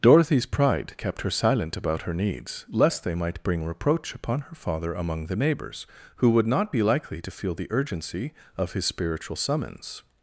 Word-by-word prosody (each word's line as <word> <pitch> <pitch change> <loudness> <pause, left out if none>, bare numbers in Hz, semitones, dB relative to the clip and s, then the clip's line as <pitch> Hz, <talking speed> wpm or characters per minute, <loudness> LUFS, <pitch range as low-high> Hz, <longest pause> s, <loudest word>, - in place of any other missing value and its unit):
Dorothy's 145 -6 +8
pride 140 +1 +1
kept - - -4
her - - -1
silent 80 - +2
about 80 0 -1
her 85 - -3
needs, 95 +3 -3
lest - - +3
they 90 - -2
might 85 +1 -3
bring 85 -2 -1
reproach 145 - 0
upon 120 +5 -2
her 165 +4 -15
father 85 - -3
among 80 -2 -4
the 95 - -3
neighbors, 145 +7 -1 0.3
who 120 - +5
would 115 -1 +5
not 155 - +1
be 120 - +2
likely 110 - +1
to 95 - -8
feel 95 -2 -4
the - - -6
urgency 110 - -3 0.2
of - - -2
his - - -2
spiritual 80 -1 -2
summons. - - -3
100 Hz, 190 wpm, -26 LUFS, 85-140 Hz, 0.3 s, Dorothy's